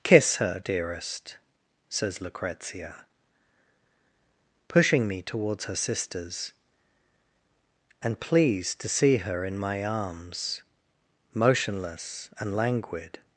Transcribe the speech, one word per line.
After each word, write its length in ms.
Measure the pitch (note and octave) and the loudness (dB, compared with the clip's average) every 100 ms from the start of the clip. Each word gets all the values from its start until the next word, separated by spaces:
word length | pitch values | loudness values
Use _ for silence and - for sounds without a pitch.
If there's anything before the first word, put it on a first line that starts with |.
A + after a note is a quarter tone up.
"Kiss 340 | - E3+ - - | 10 8 8 0
her, 220 | G2+ F#2 | -2 -2
dearest," 760 | - F#2 E2+ E2+ - - - - _ _ _ _ _ | -2 -2 -2 -6 -10 -12 -14 -20 _ _ _ _ _
says 340 | - G#2+ F2 | -4 -4 -4
Lucrezia, 760 | F2+ - F#2 E2 - F#2+ E2 - - _ _ _ _ _ _ _ _ _ _ _ _ _ _ _ _ | -10 -6 -6 -6 -10 -10 -12 -14 -20 _ _ _ _ _ _ _ _ _ _ _ _ _ _ _ _
pushing 400 | E3+ E3 C#3+ G#2+ | 4 6 2 0
me 140 | F#2 | -4
towards 440 | - A2+ G#2+ G#2 - | -6 -4 -4 -4 -6
her 100 | F#2 | -6
sisters, 800 | - A2 - F2+ F2 - - _ _ _ _ _ _ _ _ _ _ _ _ _ _ _ | -4 -4 -6 -10 -10 -10 -12 _ _ _ _ _ _ _ _ _ _ _ _ _ _ _
and 180 | A#2 A2 | -4 -2
pleased 600 | - E3 D#3 F#2+ F2+ - | 2 4 4 2 -4 -6
to 80 | A2 | -4
see 300 | - C#3+ B2 | 4 4 4
her 260 | F2+ F2+ | 0 -4
in 140 | F#2+ G2 | -4 -2
my 260 | G2 G2+ | -2 -2
arms 800 | G2+ A2 F#2+ E2+ F2 - - - _ _ _ _ _ _ _ | -2 -2 -4 -8 -12 -10 -8 -10 _ _ _ _ _ _ _
motionless 960 | A2 A#2 B2+ - G2 F2 E2 - - - - | 2 4 4 0 -6 -8 -10 -12 -14 -16 -8
and 180 | A2 G2+ | -4 0
languid. 640 | A#2 B2 - E2+ F2 - _ | 0 -2 -4 -10 -10 -18 _